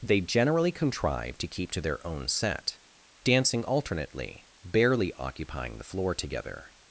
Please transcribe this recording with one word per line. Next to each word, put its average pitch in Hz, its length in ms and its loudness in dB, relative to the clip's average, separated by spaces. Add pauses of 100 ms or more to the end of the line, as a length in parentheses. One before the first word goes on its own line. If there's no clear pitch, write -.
They 104 180 4
generally 151 500 4
contrive 69 680 -2
to 87 80 -4
keep - 240 -6
to 90 100 -4
their 78 240 -4
own 76 220 -4
set - 520 -2 (440)
dancing 127 420 4
alternately 76 800 -4 (160)
barely 113 500 4
occupying - 640 -8
the 107 60 -12
floor 92 320 -2
together. - 580 -8 (160)